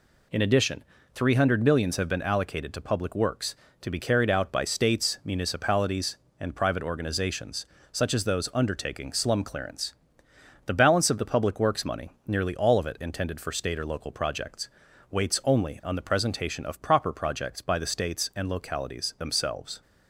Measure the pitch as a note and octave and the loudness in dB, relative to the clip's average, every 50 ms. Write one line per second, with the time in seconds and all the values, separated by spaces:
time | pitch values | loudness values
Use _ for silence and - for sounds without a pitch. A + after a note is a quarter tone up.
0 | _ _ _ _ _ _ - A2 G#2+ G2+ B2 C3 - - D2 - - _ - - | _ _ _ _ _ _ 0 2 4 6 6 6 4 2 -4 -8 -12 _ -20 -20
1 | _ _ _ - B2 C3 B2 B2+ C#3+ C3 B2 G#2+ A2+ C#3 D3+ C3+ G#2 F#2 F2 - | _ _ _ 0 2 4 4 6 4 4 4 4 6 6 6 6 4 0 0 -2
2 | F#2 E2+ F2+ F2+ - G2 G#2 G2+ F#2+ - - D#2+ - - - F2 - - G#2+ F2 | 0 0 -2 -2 0 0 0 0 0 -2 -4 -8 -8 -6 -10 -10 -2 -2 -2 -2
3 | F2+ F2 - G2 A2 F#2 - _ - - - _ - - _ _ - F2 E2+ F2 | -2 -6 0 0 0 0 0 _ -8 -8 -8 _ -20 -20 _ _ -8 -6 -6 -4
4 | - - B2 A#2+ A#2+ G#2 F#2+ F#2+ F#2 - - C2 C#2 - - - A#2+ A2+ A2+ G#2+ | 0 2 2 4 4 4 2 2 2 0 -2 -2 -2 -2 -2 0 2 2 2 2
5 | - - - - _ G#2 F#2+ F2+ F2+ - - E2 - - G2+ G2+ G2+ F#2+ F#2+ F#2+ | 0 -4 -4 -4 _ -4 -4 -2 -2 -4 -4 -4 -2 0 2 2 2 0 -2 -2
6 | F#2 - - _ _ _ _ _ F#2+ F2 D#2+ - G2 F#2+ F#2 F2+ - E2 E2+ D#2+ | -4 -4 -8 _ _ _ _ _ -8 -8 -4 0 0 0 0 0 -2 -4 -4 -4
7 | E2 D#2+ D#2 F2+ F#2+ F#2+ - - - - F#2 - - _ _ - - _ - - | -4 -4 -2 -2 -2 -2 -4 -6 -10 -10 -10 -10 -12 _ _ -20 -20 _ -2 -2
8 | B2+ A#2 - A#2 G2 G#2+ F#2+ F2+ E2+ - - B2 B2+ G#2 F#2+ - - - C2+ - | 0 2 2 0 2 2 0 0 -2 -2 0 0 2 2 0 -4 -4 -6 -6 -6
9 | C2+ C2+ - - - A#2+ A2+ G2+ F#2 - - D2 B1+ - - - - - - _ | -10 -6 -4 -2 0 2 2 2 0 -4 -6 -8 -8 -10 -8 -8 -8 -8 -8 _
10 | _ _ _ _ _ _ _ - - - - _ _ - F#2 F2 B2 D3 E3 F3 | _ _ _ _ _ _ _ -20 -20 -20 -20 _ _ -2 4 6 6 8 8 6
11 | E3 - C3 G2+ A2 - - A#2+ A2 G#2 - - A2 G#2+ G#2+ - - D2 A#1 A1 | 4 2 0 0 0 0 2 2 2 2 2 2 0 2 2 0 -4 -4 -6 -6
12 | - - - _ _ - G#2+ G2 F#2 F2+ F2 - G2+ A#2 B2 G#2+ D#2 D2+ - - | -8 -14 -16 _ _ -2 0 0 0 0 -2 2 4 6 6 4 2 -2 -6 -6
13 | E2+ E2+ E2+ - F#2 E2 E2 D2+ - E2 - - - F2+ E2+ D#2 D#2 D2+ D#2 D2+ | -8 -8 -4 -4 -4 -4 -4 -6 -8 -6 -6 -4 -2 -2 -2 -2 -2 -4 -6 -6
14 | - D2+ - - E2 D2+ C#2+ - - - - - - - _ _ - _ - - | -6 -10 -4 -2 -2 -2 -2 -4 -8 -10 -8 -12 -12 -12 _ _ -20 _ -20 -20
15 | - _ F#2+ G2 G2+ F2+ - - - C3+ C3+ A#2+ F#2 D2+ C#2 - - F2 F#2 F2+ | -18 _ 0 0 0 2 0 0 4 4 4 4 4 0 -4 -8 -6 -4 -4 -4
16 | - - G2 G2 G#2+ A#2 F#2+ - F2+ E2 - - - - - - - - D#3 C#3+ | 0 2 2 2 2 0 -2 -2 -4 -4 -4 -4 -6 -8 -8 -8 2 4 4 4
17 | - F2+ D2+ - - D#2 D2 - C#2 B1 - - - - F2+ E2+ D#2 - - - | 4 -2 -4 -2 -2 -2 -2 -2 -6 -6 -8 -8 -2 -2 -2 0 0 -4 -2 -2
18 | F2+ E2+ E2 - - - _ G2 F#2+ F#2+ F#2 E2+ - - D#2+ C#2+ C2+ B1+ A#1+ A#1+ | -2 -4 -2 -4 -6 -6 _ -4 -4 -2 -4 -4 -4 -6 -6 -6 -6 -6 -8 -6
19 | - - - _ E2 D#2 - - - C#2 A1 G1+ - - - - _ _ _ _ | -6 -8 -6 _ -6 -2 -2 0 0 -2 -4 -6 -10 -12 -14 -14 _ _ _ _
20 | _ | _